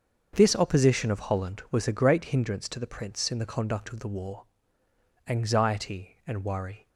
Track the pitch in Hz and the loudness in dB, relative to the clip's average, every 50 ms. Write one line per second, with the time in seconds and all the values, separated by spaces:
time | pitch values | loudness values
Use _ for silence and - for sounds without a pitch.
0 | _ _ _ _ _ _ - - 208 208 - 202 180 - - 143 131 135 123 - | _ _ _ _ _ _ 6 6 6 6 6 2 2 4 4 6 6 6 4 4
1 | - 113 104 - - - 110 95 95 90 98 - - - - 117 - - 107 - | 0 0 -2 -2 0 -2 0 0 0 -4 -8 -10 -8 -2 -2 0 0 0 -2 2
2 | 131 131 156 165 - - - 131 117 113 101 95 - - - 123 117 - - - | 4 4 4 4 0 -2 0 0 0 0 -4 -6 -6 -10 -10 -10 -10 -10 -10 -12
3 | 117 98 95 - - - 123 113 113 - - 123 113 107 113 104 - - - 110 | -12 -10 -6 -6 -4 -4 -2 -4 -6 -4 -4 -4 -2 -2 -4 -4 -6 -10 -12 -10
4 | - 104 101 95 92 95 98 - - _ _ _ _ _ _ _ _ _ _ _ | -8 -6 -6 -6 -6 -8 -10 -12 -16 _ _ _ _ _ _ _ _ _ _ _
5 | _ _ _ _ _ - 123 117 113 104 117 110 110 110 107 101 - - 104 90 | _ _ _ _ _ -4 -2 -2 0 2 4 4 4 4 0 -2 -6 -8 -10 -12
6 | 92 - _ _ _ - 117 101 95 101 98 95 92 92 101 - _ _ _ | -12 -16 _ _ _ -8 -6 -4 -4 -4 -4 -4 -6 -8 -12 -16 _ _ _